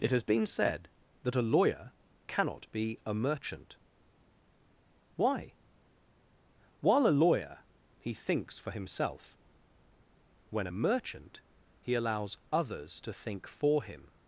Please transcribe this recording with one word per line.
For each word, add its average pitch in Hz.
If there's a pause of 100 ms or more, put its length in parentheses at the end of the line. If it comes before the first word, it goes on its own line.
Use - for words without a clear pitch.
It -
has 127
been 214
said - (360)
that 127
a 127
lawyer 117 (380)
cannot -
be 110
a 110
merchant. 113 (1400)
Why? 247 (1200)
While 240
a 208
lawyer 139 (400)
he 120
thinks 113
for -
himself: 95 (1120)
When 104
a 90
merchant 107 (380)
he 123
allows 110 (140)
others 107
to 107
think 101
for 147
him. 78 (180)